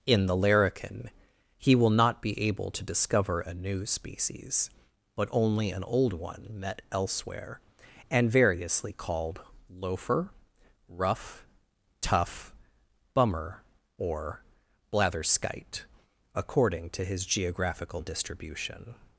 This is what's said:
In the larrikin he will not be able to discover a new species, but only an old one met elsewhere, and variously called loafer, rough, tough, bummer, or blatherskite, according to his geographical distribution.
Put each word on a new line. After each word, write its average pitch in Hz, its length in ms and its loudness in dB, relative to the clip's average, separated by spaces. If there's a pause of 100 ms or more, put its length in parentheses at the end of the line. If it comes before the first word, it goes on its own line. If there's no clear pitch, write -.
In 104 200 6
the 92 100 2
larrikin 104 720 2 (480)
he 135 180 6
will 117 160 6
not 117 300 4
be 104 180 -4
able 101 320 -2
to - 120 -8
discover 95 560 0
a 87 140 -8
new 95 320 -6
species, - 840 -6 (460)
but 107 140 0
only 110 400 2
an 92 140 -4
old 120 300 2
one - 360 -10
met 95 300 -8 (100)
elsewhere, 95 720 -4 (500)
and 120 220 4
variously 92 600 2
called 82 480 -4 (260)
loafer, 95 640 -2 (560)
rough, 92 580 -2 (540)
tough, - 540 0 (600)
bummer, 90 480 2 (360)
or 78 440 -4 (480)
blatherskite, - 920 -2 (500)
according 95 560 0
to - 140 -6
his 92 220 -4
geographical 87 720 -2
distribution. - 960 -10 (240)